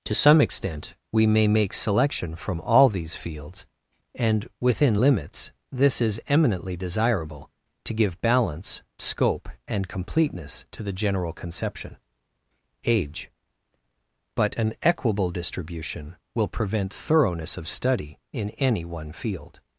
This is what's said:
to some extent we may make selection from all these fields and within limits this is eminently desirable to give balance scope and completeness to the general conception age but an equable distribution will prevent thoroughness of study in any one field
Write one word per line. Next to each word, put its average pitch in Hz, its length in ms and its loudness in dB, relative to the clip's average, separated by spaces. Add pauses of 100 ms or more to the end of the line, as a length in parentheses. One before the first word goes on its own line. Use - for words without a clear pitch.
to 110 100 0
some 151 280 8
extent 85 540 -2 (160)
we 110 160 4
may 107 200 4
make 104 260 2
selection 104 640 0
from 82 260 -4
all 123 280 6
these 85 260 -2
fields 78 520 -10 (480)
and 110 320 2 (140)
within 120 400 4
limits 120 500 0 (200)
this 135 300 2
is 110 260 0
eminently 104 500 2
desirable 90 720 -2 (360)
to - 80 -4
give 107 280 0
balance 107 600 0 (160)
scope - 500 -2 (180)
and 98 200 -2
completeness 90 840 -2
to - 120 -10
the 101 100 -4
general 92 400 -2
conception - 640 -6 (880)
age 87 460 0 (1040)
but 107 220 0
an 110 160 0 (100)
equable 101 480 0
distribution 82 880 -6 (180)
will 107 140 0
prevent 98 440 -2
thoroughness 95 640 0
of 82 100 -6
study 92 520 -2 (140)
in 107 180 -2
any 117 320 0
one 80 300 -8
field 82 480 -6 (180)